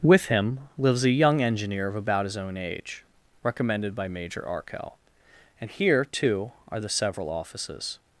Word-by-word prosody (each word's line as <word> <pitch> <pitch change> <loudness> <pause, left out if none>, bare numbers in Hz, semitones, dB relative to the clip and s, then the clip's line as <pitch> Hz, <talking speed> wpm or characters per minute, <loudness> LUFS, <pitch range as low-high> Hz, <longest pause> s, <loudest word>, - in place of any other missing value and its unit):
With 180 +4 +9
him 115 +4 +1 0.2
lives 130 -2 +4
a 130 - +6
young 150 +1 +6
engineer 105 -4 -1
of 100 - -5
about 100 -1 0
his 100 +1 -5
own 95 -2 -7
age, 90 -2 -7 0.4
recommended 110 -5 -1
by 95 -2 -4
Major 90 -2 -8
Arkell, - - -8 0.6
and 115 - -9
here, 190 - +4
too, 105 -6 0 0.2
are 115 - -4
the 105 -1 -7
several 100 -6 0
offices. 80 0 -6
105 Hz, 160 wpm, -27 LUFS, 100-125 Hz, 0.6 s, With